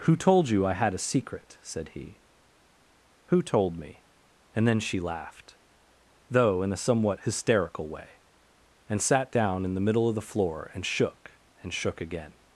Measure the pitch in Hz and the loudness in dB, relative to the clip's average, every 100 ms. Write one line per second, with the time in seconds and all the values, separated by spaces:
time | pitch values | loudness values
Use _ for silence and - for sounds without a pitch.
0 | - 165 - 185 143 104 95 92 110 92 | 4 4 6 4 4 2 2 2 0 0
1 | - 135 - - _ - - - 78 - | -2 -2 -4 -14 _ -20 -12 -10 -10 -12
2 | - - _ _ _ _ _ _ _ _ | -14 -18 _ _ _ _ _ _ _ _
3 | _ _ _ 180 170 110 92 82 71 - | _ _ _ 2 4 2 2 -4 -12 -18
4 | _ _ _ _ _ 110 117 110 - 98 | _ _ _ _ _ 0 2 2 -2 -4
5 | 85 82 73 - - _ _ _ _ _ | -4 -6 -10 -18 -20 _ _ _ _ _
6 | _ _ _ 123 117 92 98 95 - 113 | _ _ _ 4 4 4 0 -2 0 2
7 | 107 95 - - - 110 82 - 78 76 | 2 0 -4 -2 2 2 2 -6 -10 -10
8 | - - _ _ _ _ _ _ - 104 | -16 -20 _ _ _ _ _ _ -6 -2
9 | - 135 131 120 107 92 95 92 101 113 | 0 0 2 0 2 0 -2 0 0 2
10 | 117 107 - 107 90 78 - 95 - - | 0 -2 -4 -2 -2 -2 -10 -8 -6 0
11 | 113 - - _ _ _ 92 - 101 - | -2 -2 -20 _ _ _ -10 -6 -6 -6
12 | 82 85 76 - _ | -10 -10 -12 -20 _